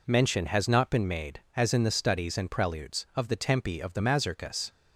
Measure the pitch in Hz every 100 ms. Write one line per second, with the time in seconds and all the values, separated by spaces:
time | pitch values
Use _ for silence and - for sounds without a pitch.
0 | - 120 131 - 82 107 101 120 131 127
1 | 95 85 73 - _ - 117 127 113 -
2 | - 90 85 - 92 - 92 80 71 -
3 | - - 120 117 - 135 107 82 90 95
4 | 110 143 104 80 - - - _ _